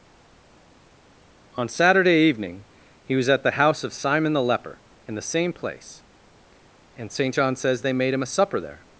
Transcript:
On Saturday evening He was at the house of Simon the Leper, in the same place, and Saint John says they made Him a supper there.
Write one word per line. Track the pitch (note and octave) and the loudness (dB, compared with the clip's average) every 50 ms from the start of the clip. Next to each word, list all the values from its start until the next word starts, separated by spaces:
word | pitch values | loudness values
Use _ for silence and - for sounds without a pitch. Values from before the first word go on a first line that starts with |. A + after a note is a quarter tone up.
| _ _ _ _ _ _ _ _ _ _ _ _ _ _ _ _ _ _ _ _ _ _ _ _ _ _ _ _ _ _ - | _ _ _ _ _ _ _ _ _ _ _ _ _ _ _ _ _ _ _ _ _ _ _ _ _ _ _ _ _ _ -6
On | - A#2+ | -6 -6
Saturday | A2+ - - E3 F3+ F#3+ F#3+ F3+ F3+ E3+ D#3 D#3 | -6 0 2 4 4 6 6 4 6 6 6 6
evening | D#3+ C3+ A2 G2+ F2 F2 G2+ G#2 _ _ - - _ _ _ _ | 4 2 0 -6 -10 -10 -14 -20 _ _ -20 -20 _ _ _ _
He | - C3 | -2 -2
was | C3 B2 B2+ | 0 2 2
at | C#3 B2+ - | 2 2 2
the | B2+ | -2
house | - - D3 D3+ D3+ - - | 2 2 2 2 2 0 -6
of | A2+ - | -10 -10
Simon | - - C#3 C#3+ D#3 D#3 D#3 D3+ | -6 -2 0 0 0 0 0 0
the | C#3+ | 0
Leper, | B2+ B2 A#2+ - - D2 - - _ _ - _ _ | 2 0 0 -2 -2 -10 -18 -18 _ _ -20 _ _
in | - A2 | -10 -10
the | G#2 | -8
same | - - - E3 E3+ F3 | -8 -4 -4 -2 -2 -2
place, | E3 - - G2+ C#2 - - - - - _ _ _ _ _ _ _ _ _ _ _ _ _ _ _ _ _ _ _ | -4 -6 -10 -10 -10 -12 -18 -20 -20 -20 _ _ _ _ _ _ _ _ _ _ _ _ _ _ _ _ _ _ _
and | - A#2 G#2 | -14 -14 -10
Saint | - - C#3 C3 B2 | -4 -2 -2 0 0
John | D3+ C#3 C3 B2+ | 0 0 0 -2
says | - - C3 B2+ A#2 | -2 0 -2 -2 0
they | - C3+ C3 | -2 -2 -2
made | B2+ B2+ C3 C3 | 0 0 0 -2
Him | C3 C3 | -2 -4
a | - | -4
supper | - - G3+ G3+ - G#2 | 0 0 0 0 0 -6
there. | E2 D2 D2 - - _ _ | -6 -8 -14 -18 -20 _ _